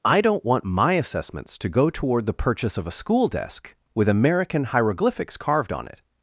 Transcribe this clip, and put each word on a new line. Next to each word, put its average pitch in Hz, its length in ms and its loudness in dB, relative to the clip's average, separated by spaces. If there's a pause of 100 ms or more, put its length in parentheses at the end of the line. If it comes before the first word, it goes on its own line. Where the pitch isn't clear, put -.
I 135 160 4
don't 214 240 0
want 120 220 0
my 98 300 2
assessments - 640 -4
to - 100 -6
go 127 220 2
toward 120 360 -2
the 104 80 -2
purchase - 440 -2
of 85 100 -6
a 87 40 -6
school 233 360 0
desk - 480 -8 (180)
with 107 140 2
American 147 560 2
hieroglyphics 120 720 0
carved 147 380 -2
on 64 140 -8
it. - 140 -20 (220)